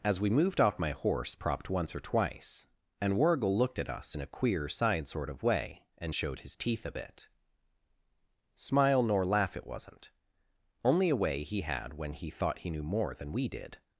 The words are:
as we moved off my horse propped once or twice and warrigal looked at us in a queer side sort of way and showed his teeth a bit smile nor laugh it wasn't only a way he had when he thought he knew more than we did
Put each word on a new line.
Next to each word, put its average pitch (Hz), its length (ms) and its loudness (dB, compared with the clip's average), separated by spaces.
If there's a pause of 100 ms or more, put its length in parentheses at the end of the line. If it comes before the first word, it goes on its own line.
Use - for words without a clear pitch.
as 98 160 2
we 101 100 4
moved 165 300 4
off 110 200 4
my 80 120 0
horse 69 440 -2
propped - 360 -2
once 90 240 0
or - 60 -6
twice - 680 -2 (340)
and 101 160 2
warrigal 123 400 4
looked 123 220 2
at 76 100 -4
us - 260 -4
in 76 60 -4
a 69 60 -4
queer 87 420 0
side 98 400 0
sort 71 220 -4
of 67 140 -10
way - 440 -2 (100)
and 82 160 -4
showed 71 280 -2
his - 160 -6
teeth - 300 -4
a - 60 -6
bit - 360 -12 (1300)
smile 139 460 4
nor 104 220 4
laugh 98 320 2
it - 100 -8
wasn't - 440 -10 (760)
only 170 260 4
a 143 60 4
way 76 280 0
he 98 160 -2
had 64 340 -4
when 73 200 -4
he 78 160 -6
thought 82 300 -2
he 87 100 -6
knew 78 120 -4
more 82 320 -2
than 73 180 -10
we 123 160 -2
did - 300 -10 (220)